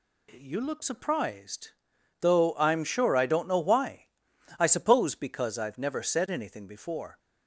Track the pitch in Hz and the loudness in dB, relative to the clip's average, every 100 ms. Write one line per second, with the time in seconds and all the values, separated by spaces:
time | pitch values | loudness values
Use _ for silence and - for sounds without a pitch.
0 | _ _ _ 120 135 175 269 311 - 247 | _ _ _ -20 -8 -6 -4 -6 -8 -6
1 | - 311 160 101 98 - - _ _ _ | -4 -2 -2 -6 -14 -14 -14 _ _ _
2 | _ _ 175 175 165 - 151 160 151 - | _ _ 4 6 4 2 0 2 -2 0
3 | 240 131 127 156 170 185 156 240 269 95 | 2 2 2 0 0 -2 2 0 0 -12
4 | _ _ _ _ - - 170 175 - 254 | _ _ _ _ -20 -2 2 2 6 6
5 | 170 - 135 - 120 107 107 110 139 131 | 4 -4 -10 -4 -4 -4 -8 -4 -6 -4
6 | - 160 185 165 101 110 98 104 - 160 | -2 -2 -2 -4 -8 -14 -16 -14 -10 -8
7 | 90 - _ _ | -10 -16 _ _